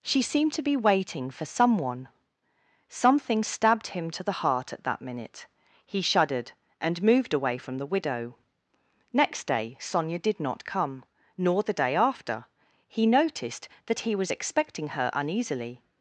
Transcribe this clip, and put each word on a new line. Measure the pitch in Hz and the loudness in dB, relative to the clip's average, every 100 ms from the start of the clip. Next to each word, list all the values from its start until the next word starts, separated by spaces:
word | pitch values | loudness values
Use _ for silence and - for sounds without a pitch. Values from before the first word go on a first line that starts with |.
She | - 277 | 0 0
seemed | - 294 311 | 0 2 2
to | 302 | 0
be | 277 | 0
waiting | 277 214 196 190 151 127 | 2 4 4 0 -6 -6
for | - | -6
someone. | 151 - 247 214 131 123 131 _ _ _ _ _ _ _ _ | -8 2 4 4 0 -6 -12 _ _ _ _ _ _ _ _
Something | - 247 277 - 220 | 2 4 4 2 0
stabbed | 214 - 220 226 - | 0 2 4 4 -2
him | 180 165 | -6 -6
to | - | -4
the | 185 180 | -4 0
heart | 156 127 - | 0 0 -4
at | - | -8
that | 127 - | -6 -6
minute. | 131 123 113 - - _ _ _ _ | -6 -10 -12 -16 -20 _ _ _ _
He | 196 | -4
shuddered | 175 190 151 127 117 - _ _ | 2 2 2 0 -6 -18 _ _
and | 165 170 | -2 2
moved | 208 247 233 | 4 4 4
away | 143 131 123 | 0 0 -2
from | - 131 | -6 -8
the | 143 | -4
widow. | 190 156 120 120 120 _ _ _ _ _ _ _ | -2 -2 -4 -6 -12 _ _ _ _ _ _ _
Next | 247 294 - - | 0 2 0 -2
day | 123 113 - | -2 -2 -10
Sonia | - 175 160 170 | -4 -2 -2 -2
did | 214 208 | -2 0
not | 143 - - | -4 -4 -6
come, | 196 147 135 - _ _ - | -4 -4 -6 -16 _ _ 0
nor | 180 180 | 2 2
the | 214 | 0
day | - 127 151 | 0 0 2
after; | 247 254 - 113 - _ _ _ _ | 2 0 -8 -8 -10 _ _ _ _
he | - 220 | 2 4
noticed | 247 320 - 117 - - - - | 6 4 -2 -8 -8 -16 -20 -6
that | 233 | -4
he | 226 202 | -2 -2
was | 190 | -2
expecting | - - - 302 - 151 | -4 -2 -2 -2 -6 -6
her | 151 123 | -2 -2
uneasily. | 139 143 202 240 135 117 123 _ _ | -2 -2 -2 -2 -4 -6 -12 _ _